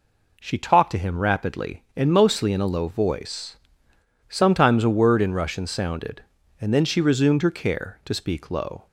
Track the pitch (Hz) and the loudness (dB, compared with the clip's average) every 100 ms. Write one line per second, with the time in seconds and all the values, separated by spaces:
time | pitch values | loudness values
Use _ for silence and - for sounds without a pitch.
0 | _ _ _ _ - 120 - 87 - 95 | _ _ _ _ -8 -8 2 2 2 -2
1 | 92 85 101 98 92 - 50 - _ - | -4 -2 0 0 -2 -6 -10 -10 _ -2
2 | 139 180 214 - 107 98 98 85 85 101 | 2 4 4 2 -2 0 -2 -2 -4 -2
3 | 101 69 - - - _ _ _ _ _ | -2 -2 -8 -14 -16 _ _ _ _ _
4 | _ _ _ - 190 180 131 117 113 107 | _ _ _ 2 2 6 4 4 2 2
5 | 113 117 98 92 82 - 87 - 90 82 | 4 4 0 -2 -4 -6 -8 -6 -6 -6
6 | - - _ _ _ _ 107 127 156 - | -10 -14 _ _ _ _ 0 0 2 0
7 | 151 131 143 147 170 - 101 80 98 - | 2 2 2 2 0 -2 -4 -4 -8 -16
8 | - - - 80 - 82 50 50 _ | -8 -6 -4 -6 -6 -6 -6 -12 _